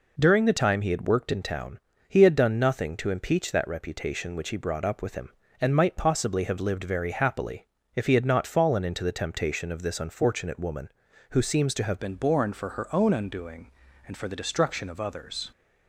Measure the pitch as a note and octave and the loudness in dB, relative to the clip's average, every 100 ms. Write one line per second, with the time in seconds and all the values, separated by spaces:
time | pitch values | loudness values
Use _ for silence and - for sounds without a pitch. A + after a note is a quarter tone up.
0 | _ - D#3 G#3 A3+ G3 A2+ G2+ G2+ F2 | _ 4 6 6 4 4 2 2 0 -2
1 | F2+ A#2+ - G2 - D2 B1 - _ _ | 2 0 0 -6 -4 -6 -8 -14 _ _
2 | _ F#3+ F#3+ C#3+ A#2+ A2+ C3 - D2+ E2+ | _ 8 8 8 4 4 2 0 -6 -4
3 | G2+ F#2+ - F3 - F2+ - E2 E2 D#2 | -4 -4 -2 -2 0 -2 -2 -6 -8 -6
4 | D#2 C#2+ E2+ E2+ D#2+ G#2 F2 D#2 F#2+ G#2 | -6 -6 -6 -6 -6 -6 -4 -2 -2 -4
5 | F#2+ - B1 _ _ _ B2+ C#3+ F3+ - | -6 -8 -12 _ _ _ 2 4 2 2
6 | D#3 D#3 A2 F#2 F2+ F#2 G2 F#2+ F#2 F2+ | 0 0 0 0 -2 -2 -2 -2 -2 -2
7 | F2 - C3+ - A#1+ B1+ _ _ _ - | -2 -2 -2 -2 -8 -8 _ _ _ -4
8 | B2+ B2 B2+ B2+ - E3 E3 A2+ F2+ E2 | 4 4 4 0 2 2 2 2 -2 -2
9 | F2+ - E2 - E2 - E2+ E2 E2+ - | -4 -2 -6 -2 -4 -2 -6 -4 -4 -4
10 | E2 - D#3 - F2+ - E2+ D2 C2+ _ | -8 0 0 0 -8 -6 -6 -6 -12 _
11 | _ _ _ C3+ - D3+ C#3+ - G#2 F#2+ | _ _ _ 0 2 0 0 0 -4 -4
12 | G2+ F#2 C#3 D#3 G#2+ G2 G2 - A2 E3+ | -6 -4 0 2 0 -4 -8 -6 -4 0
13 | A3 C3+ G2 F#2 E2+ E2 E2 _ - - | 2 2 -2 -8 -10 -14 -18 _ -20 -20
14 | - G2+ G2+ F#2 - - D#3+ - F#2+ F2 | -14 -10 -8 -6 -4 0 0 -2 -10 -6
15 | G#2+ E2+ - - - _ _ _ | -8 -8 -12 -12 -12 _ _ _